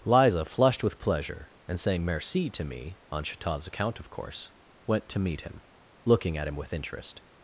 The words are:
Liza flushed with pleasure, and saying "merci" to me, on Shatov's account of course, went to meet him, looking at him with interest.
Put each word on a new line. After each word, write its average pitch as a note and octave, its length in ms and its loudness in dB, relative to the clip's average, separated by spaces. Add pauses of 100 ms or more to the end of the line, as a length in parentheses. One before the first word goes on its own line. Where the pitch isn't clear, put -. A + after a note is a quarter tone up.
Liza A2 420 6
flushed B2+ 380 4
with G#2+ 140 0
pleasure, D2+ 520 -2 (180)
and F#2 120 -4
saying F2+ 240 0
"merci" E2+ 460 0
to - 140 -6
me, C#2 340 -8 (140)
on D2+ 120 -4
Shatov's D2+ 440 -4
account A2 320 -4
of - 100 -16
course, - 420 -12 (360)
went A2 220 0
to - 100 -2
meet F2 220 0
him, - 200 -14 (440)
looking G#2 320 4
at D2 100 -2
him D2 80 -4
with C#2+ 160 -8
interest. - 500 -10 (220)